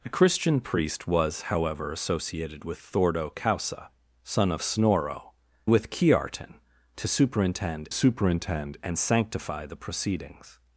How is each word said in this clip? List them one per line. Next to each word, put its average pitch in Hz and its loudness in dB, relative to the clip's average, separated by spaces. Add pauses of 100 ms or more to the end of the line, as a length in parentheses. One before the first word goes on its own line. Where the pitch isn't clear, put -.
A 123 -10
Christian 170 4
priest - -2
was, 82 2
however, 80 -2
associated 80 -6
with 82 -6
Thordo 82 0
Kausa, - -4 (340)
son 98 2
of 80 -2
Snorro, 92 0 (360)
with 110 4
Kiartan, - 0 (420)
to 107 -4
superintend 92 0
superintend 87 0
and 85 -4
sanctify 101 -2
the 76 -12
proceedings. - -8 (160)